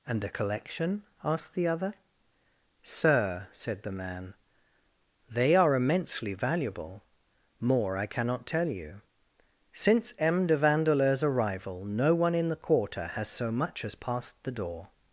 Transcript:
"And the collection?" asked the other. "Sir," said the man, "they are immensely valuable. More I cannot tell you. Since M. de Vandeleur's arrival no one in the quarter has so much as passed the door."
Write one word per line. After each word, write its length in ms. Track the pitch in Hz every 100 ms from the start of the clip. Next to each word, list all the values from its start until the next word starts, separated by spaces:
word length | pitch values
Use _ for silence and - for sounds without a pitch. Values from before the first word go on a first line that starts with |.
| -
"And 140 | 113
the 80 | 101
collection?" 720 | - 101 107 - - 170 208 - _
asked 300 | 147 160 -
the 140 | - 170
other. 260 | 165 190 - _ _ _ _ _ _ _ _
"Sir," 680 | - - 160 139 101 90 95
said 320 | - - 101
the 80 | 104
man, 420 | 95 92 90 92 - _ _ _ _ _ _ _ _ _
"they 260 | 117 131
are 200 | 180 165
immensely 580 | 135 127 180 - - 110
valuable. 720 | 95 123 170 123 90 80 95 _ _ _ _ _ _
More 380 | 120 127 101 95
I 100 | 107
cannot 400 | - 120 123 -
tell 220 | 160 170
you. 320 | 98 76 101 _ _ _ _ _ _ _
Since 400 | - - 226 226 -
M. 280 | 156 175 180
de 100 | 151
Vandeleur's 680 | 151 151 156 147 135 135
arrival 640 | 151 127 107 92 - 90
no 300 | 101 104 143
one 200 | 170 170
in 140 | 170 170
the 80 | 156
quarter 500 | - 147 101 - 85
has 200 | - 107
so 220 | - 117
much 340 | 117 175 -
as 100 | 110
passed 480 | - - 123 - -
the 60 | -
door." 380 | 117 87 85 92 _ _